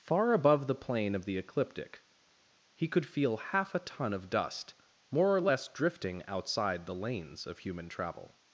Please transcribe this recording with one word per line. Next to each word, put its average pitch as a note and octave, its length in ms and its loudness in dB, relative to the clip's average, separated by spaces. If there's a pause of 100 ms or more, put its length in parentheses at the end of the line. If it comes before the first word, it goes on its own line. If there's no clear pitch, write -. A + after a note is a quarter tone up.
Far G#3+ 280 4
above C#3+ 320 6
the C3 160 0
plane G#2+ 320 0
of F#2 120 -2
the G2 120 -2
ecliptic, - 640 -4 (720)
he E3 140 -2
could D#3+ 180 2
feel B2 460 0
half F#3+ 220 0
a - 60 0
ton A2 340 -4
of F#2 160 -6
dust G2 420 -2 (380)
more F#3+ 260 4
or F#3 40 4
less C#3 280 2
drifting F#2+ 560 -2
outside F#2+ 640 -2
the F#2 80 -6
lanes F#2 520 -6
of - 120 -8
human E2+ 320 -8
travel. - 440 -8 (200)